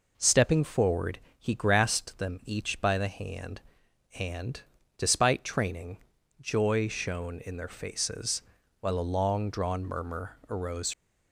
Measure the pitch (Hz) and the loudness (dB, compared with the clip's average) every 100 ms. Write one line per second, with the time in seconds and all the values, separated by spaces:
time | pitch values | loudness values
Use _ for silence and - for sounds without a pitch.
0 | _ _ - 131 123 160 147 - 98 87 | _ _ 4 6 6 4 2 2 4 2
1 | 90 - - _ - 110 104 101 113 - | -2 -6 -16 _ -4 0 6 6 6 0
2 | - - 95 87 - 107 - - 101 98 | -6 -6 -6 -6 -6 -6 -4 -2 0 2
3 | 101 - 98 90 90 92 - _ _ _ | -2 -6 -10 -8 -10 -12 -16 _ _ _
4 | _ - 92 85 98 139 - _ _ _ | _ -8 -6 -4 -8 -10 -16 _ _ _
5 | - - 123 135 - - 98 87 87 95 | 0 4 4 4 -2 -2 -2 -4 -10 -14
6 | _ _ _ _ - 110 107 110 110 - | _ _ _ _ -2 2 4 2 0 -2
7 | - 87 87 87 - 90 87 - 98 - | -4 -4 -6 -8 -8 -8 -8 -8 -10 -4
8 | - - 117 - - _ _ _ 98 90 | -4 -4 -4 -6 -8 _ _ _ -2 0
9 | 87 92 98 101 104 101 90 92 92 87 | 0 2 2 2 -2 -2 -2 -2 -4 -6
10 | 85 85 92 - - 98 87 87 87 - | -6 -6 -8 -14 -8 -6 -4 -4 -6 -8
11 | _ _ _ | _ _ _